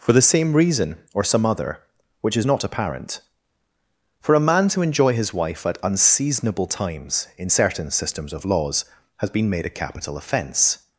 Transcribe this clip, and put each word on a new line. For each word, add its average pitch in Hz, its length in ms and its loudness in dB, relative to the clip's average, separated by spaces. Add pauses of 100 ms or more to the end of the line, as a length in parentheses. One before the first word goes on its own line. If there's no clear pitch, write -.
For - 120 2
the 127 100 8
same 160 300 4
reason 143 440 2 (160)
or 101 120 0
some 113 200 2
other 87 360 -2 (400)
which 110 160 0
is 113 100 0
not 135 180 0
apparent, 98 600 -6 (1000)
for 151 140 4
a 151 60 6
man 175 280 4
to 190 140 0
enjoy 143 320 2
his 113 180 -2
wife 85 320 -4
at 87 180 -2
unseasonable 101 840 0
times 78 640 -6 (100)
in 92 100 -6
certain 90 440 0
systems 78 420 -6
of 76 120 -10
laws 80 380 0 (360)
has 101 120 -2
been 107 180 0
made 85 160 -2
a 78 40 -6
capital - 480 -8
offence. - 640 -2 (200)